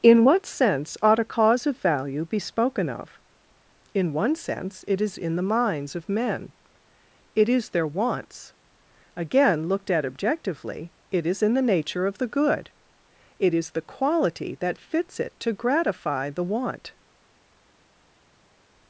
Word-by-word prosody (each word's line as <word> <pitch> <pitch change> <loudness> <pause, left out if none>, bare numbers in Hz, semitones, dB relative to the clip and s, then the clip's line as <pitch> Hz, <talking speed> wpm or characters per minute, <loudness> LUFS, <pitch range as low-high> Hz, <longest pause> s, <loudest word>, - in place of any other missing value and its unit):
In 230 0 +10
what 350 +10 +6
sense 175 - 0
ought 215 +1 +6
a 225 - +1
cause 230 +4 +3
of 285 -4 +1
value 140 - -1
be 210 +6 -2
spoken 230 +7 -1
of? - - -10 0.7
In 180 -6 0
one 225 - +2
sense 190 - -7
it 195 0 0
is 210 -2 -2
in 165 -1 -3
the 180 - -1
minds 195 -9 0
of 170 -2 -8
men 220 +5 -2 0.8
it 215 +2 +5
is 250 -2 +1
their 170 -2 +1
wants; 200 +11 -4 0.6
again, 170 - +3
looked 195 0 -2
at 160 -6 +2
objectively 175 - -4 0.2
it 175 -4 0
is 185 +5 -1
in 215 +2 +4
the 265 - +3
nature 180 - +1
of 200 +1 -2
the 255 - -1
good 290 +5 0 0.7
it 180 -3 +3
is 165 -1 -1
the 160 +1 -4
quality 280 - -1
that 180 0 -1
fits 340 +4 -4
it - - -5
to 230 - 0
gratify 195 - 0
the 175 +5 -4
want. 225 +7 -4
200 Hz, 150 wpm, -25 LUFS, 165-240 Hz, 0.8 s, In